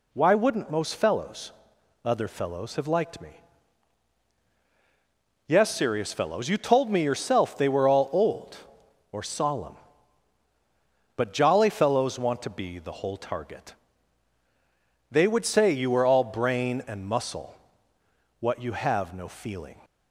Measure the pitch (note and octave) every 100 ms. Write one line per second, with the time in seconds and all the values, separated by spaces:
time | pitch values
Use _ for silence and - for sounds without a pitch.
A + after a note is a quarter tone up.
0 | _ A#2 D#3+ G#3+ B3 A3 - D#3+ D#3 -
1 | A3 C#3+ D2 - - - _ _ _ _
2 | A#2+ A#2 G#2+ - F#2 F2 A2 - C#3+ E3
3 | E3 - D#2+ - _ _ _ _ _ _
4 | _ _ _ _ _ _ _ _ _ _
5 | _ _ _ _ - E3+ G#3+ - C3+ G#2+
6 | G2+ - E2+ F2 A#2+ G#3 - A#3+ A#3+ G3
7 | D3 C3 - B3 D#3 - C#3 C3+ C3+ C#3
8 | C3+ F3 G#3 - - - - - _ _
9 | _ G#2 - - D3 C3+ D#2 - _ _
10 | _ _ _ _ _ _ _ _ _ _
11 | _ - G#2 B2 D3 F#3+ G#3+ - D3 C3+
12 | C3 B2+ B2 A#2+ A#2+ G2 F#2 F2 E2 D#2+
13 | F#2+ G2 - E2+ D2+ D2+ - - _ _
14 | _ _ _ _ _ _ _ _ _ _
15 | _ C#3 F#3+ A3+ - G#3+ G#3+ C3+ B2+ B2
16 | B2+ C3 A#2 G#2+ B2 B2 B2+ B2 - G#2
17 | F#2+ A#2 - E2+ C#2 - _ _ _ _
18 | _ _ _ _ A#2 B2 A#2+ G#2 C#3+ G#2+
19 | F2 F#2 F2 - A2+ F#2+ C#2+ - _ _
20 | _